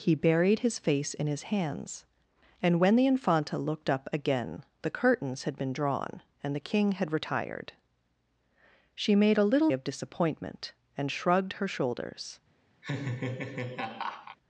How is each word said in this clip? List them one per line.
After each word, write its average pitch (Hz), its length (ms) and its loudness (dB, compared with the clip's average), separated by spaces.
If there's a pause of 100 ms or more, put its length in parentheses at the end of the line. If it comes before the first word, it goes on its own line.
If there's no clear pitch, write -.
He 165 140 2
buried 170 460 4
his 233 180 0
face 143 340 0
in 147 140 -2
his 147 160 -4 (100)
hands, 147 540 -6 (520)
and 175 200 4
when 185 160 6
the 254 100 6
Infanta 175 540 2
looked 151 280 -4
up 135 240 0
again 131 520 -2 (180)
the - 80 -4
curtains 147 540 0
had 143 120 -4
been 135 180 -4
drawn, 139 500 -4 (180)
and 143 140 -2
the 147 120 -8
King 208 260 2
had 180 180 -2
retired. 110 640 -4 (1200)
She - 180 2
made 208 240 6
a 208 80 6
little 294 280 4
of 131 100 -2
disappointment, - 920 -4 (220)
and 139 140 -2
shrugged 190 440 0
her 196 120 -4
shoulders. - 720 -6 (2000)